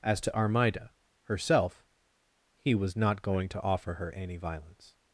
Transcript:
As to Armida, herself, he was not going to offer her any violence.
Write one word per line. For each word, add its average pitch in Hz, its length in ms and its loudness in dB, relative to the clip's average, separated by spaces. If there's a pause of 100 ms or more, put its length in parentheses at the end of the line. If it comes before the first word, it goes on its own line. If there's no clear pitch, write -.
As 107 180 2
to - 140 -2
Armida, 110 560 2 (320)
herself, - 640 0 (680)
he - 220 0
was 98 200 0
not 104 260 2
going 95 280 0
to - 120 -8
offer 92 340 -2
her 90 180 -6
any 90 240 -8
violence. 82 600 -10 (180)